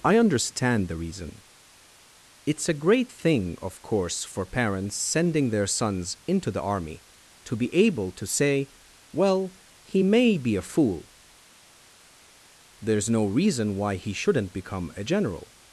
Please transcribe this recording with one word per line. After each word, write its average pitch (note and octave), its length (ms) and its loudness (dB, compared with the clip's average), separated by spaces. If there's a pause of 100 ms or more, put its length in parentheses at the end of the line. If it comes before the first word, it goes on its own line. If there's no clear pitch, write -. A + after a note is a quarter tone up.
I F3+ 140 6
understand B2 680 2
the E2+ 100 -6
reason. E2 460 -10 (1040)
It's D3+ 200 -2
a E3 300 2
great - 160 -2
thing, G#2 540 0
of - 180 -10
course, F#2 440 -2
for F#2+ 200 -6
parents G2+ 500 -2
sending D#3 540 0
their G#2 160 2
sons G2 640 -4
into F3+ 240 0
the G2 100 -4
army E2+ 420 -6 (420)
to - 100 -6
be A2+ 180 -2
able D#3+ 380 2
to - 160 -12
say, C#3 420 0 (420)
'Well, F#3+ 440 0 (280)
he F#3+ 200 2
may A3 360 6
be A#2+ 200 0
a F#2 40 0
fool, G2 480 0 (1700)
there's G#2+ 300 0
no A2 160 2
reason A#2 480 0
why G2+ 200 -2
he G2 160 -6
shouldn't A2 420 0
become F#2 420 -8
a G2+ 80 -10
general. C3+ 500 -4 (180)